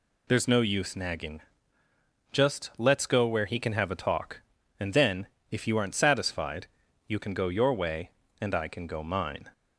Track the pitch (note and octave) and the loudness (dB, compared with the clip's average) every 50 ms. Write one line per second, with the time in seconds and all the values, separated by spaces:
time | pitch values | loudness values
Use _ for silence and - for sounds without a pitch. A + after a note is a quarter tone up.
0 | _ _ _ _ _ _ B2 B2 - - B2 A#2+ A#2 G2+ G2+ G2+ F#2 - - G2 | _ _ _ _ _ _ 4 4 6 4 4 4 4 2 0 -2 -2 -4 -6 -6
1 | F#2 F2+ E2+ D#2+ F2 D#2 D2+ D#2+ - _ _ _ _ _ _ _ _ _ _ _ | -6 -6 -6 -6 -8 -10 -10 -12 -16 _ _ _ _ _ _ _ _ _ _ _
2 | _ _ _ _ _ _ - - C#3 C#3+ - - - - - - A2+ C3 C#3 - | _ _ _ _ _ _ 2 2 2 2 2 -4 -12 -14 -8 2 4 4 4 4
3 | - - - B2 A#2+ A#2 A2+ A2 G#2 G2 A2+ A#2 - A#2 G#2 A2 G2+ F2 F#2+ - | 2 2 4 4 4 4 2 0 0 0 -4 -2 -2 -2 0 0 0 -2 -2 -2
4 | - G2+ F2 - - - - - _ _ _ _ _ _ _ _ G2+ G2 F#2+ C#3+ | 0 0 0 0 -4 -8 -14 -20 _ _ _ _ _ _ _ _ -6 2 4 4
5 | C#3+ G#2+ F#2 F#2 G2+ - _ _ _ _ - - - A2+ A2 A2 G2+ F#2 - - | 4 4 2 -4 -8 -12 _ _ _ _ -8 -6 -2 0 0 0 0 -2 0 2
6 | D#3+ D3 C#3 A#2 F#2+ - - - D#2+ C#2 D2+ F2 - _ _ _ _ _ _ _ | 4 4 4 2 0 -4 -4 -4 -4 -4 -6 -8 -10 _ _ _ _ _ _ _
7 | _ - G#2+ G#2 - G#2+ F#2 F#2 F#2+ F2+ F2+ G#2 A#2+ C#3 C3 G2+ F2 E2 D#2+ D#2+ | _ -6 -6 -4 -4 -4 -4 -2 -2 -2 2 2 2 2 2 0 -2 -2 -2 -4
8 | - - _ _ _ _ _ _ G#2+ G2+ F#2+ E2+ D#2 - - - F2 D#2+ E2 D#2 | -8 -10 _ _ _ _ _ _ -4 -2 -2 -2 -4 -4 -8 -10 -8 -8 -8 -8
9 | D#2 D#2+ F#2 G2 F2 D2 C#2+ - - - _ _ _ _ _ | -6 -4 -2 -2 -2 -4 -6 -10 -16 -18 _ _ _ _ _